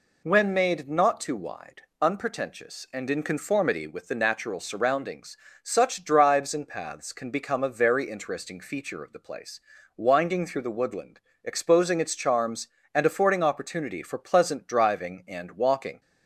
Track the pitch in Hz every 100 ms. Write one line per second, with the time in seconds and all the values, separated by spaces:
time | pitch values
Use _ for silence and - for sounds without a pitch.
0 | _ _ 160 202 202 190 185 165 139 160
1 | 208 - - 113 82 50 - - _ _
2 | 156 196 233 - 95 - - - - 131
3 | 127 143 151 151 - 208 160 85 78 76
4 | - 120 110 113 120 90 - 101 120 139
5 | 120 73 - - - - - - - -
6 | - 151 143 143 139 151 147 110 80 76
7 | - - 131 135 - 131 135 120 117 127
8 | - 104 - 90 - 92 - 143 - 87
9 | 71 - - 67 - - _ - _ -
10 | 113 139 170 180 165 135 120 110 123 98
11 | 67 - _ _ - - - 170 175 170
12 | 156 - 143 120 117 113 - _ _ 147
13 | 156 - 196 190 156 139 - 170 139 90
14 | - 131 - 180 170 139 - 120 110 98
15 | 90 92 92 90 90 85 123 135 208 -
16 | _ _